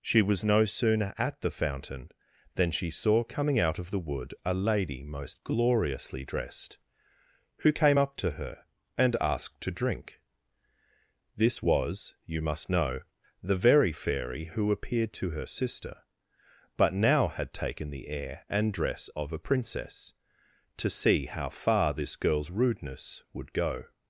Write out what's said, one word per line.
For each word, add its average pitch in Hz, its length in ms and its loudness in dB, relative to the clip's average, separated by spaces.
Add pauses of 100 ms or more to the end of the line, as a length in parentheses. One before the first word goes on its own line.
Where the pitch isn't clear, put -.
She - 200 4
was 98 220 2
no 107 220 4
sooner 107 520 0
at 127 240 -4
the 85 100 0
fountain 69 580 -4 (460)
than 87 160 2
she 85 180 -4
saw 113 340 2
coming 143 360 0
out 82 180 2
of 90 120 -8
the 98 100 0
wood 71 340 -6 (120)
a 92 80 0
lady 95 500 0
most 71 400 -8
gloriously 101 800 0
dressed, - 540 -6 (800)
who 151 140 4
came 147 280 4
up 139 200 2
to 85 140 -2
her, 69 320 -8 (320)
and 123 240 2
asked - 420 -2
to 90 100 -2
drink. 92 500 -4 (1120)
This 113 260 4
was, 78 540 0 (100)
you 80 160 -4
must 78 280 -2
know, 71 300 0 (440)
the 95 120 2
very 117 360 4
fairy 69 540 -4
who 104 260 -2
appeared 113 420 -2
to 90 180 -4
her 73 140 -4
sister, - 520 -4 (800)
but 87 180 4
now 113 340 4
had 76 260 -4
taken 73 360 -4
the 69 180 -8
air 71 400 -6
and 107 260 0
dress 71 420 -2
of 73 160 -4
a 80 60 -4
princess, - 760 -4 (640)
to 104 120 0
see 82 360 6
how 71 240 -4
far 98 420 2
this 73 240 -2
girl's 76 360 0
rudeness 95 760 -2 (100)
would 69 200 -8
go. 73 320 -2 (240)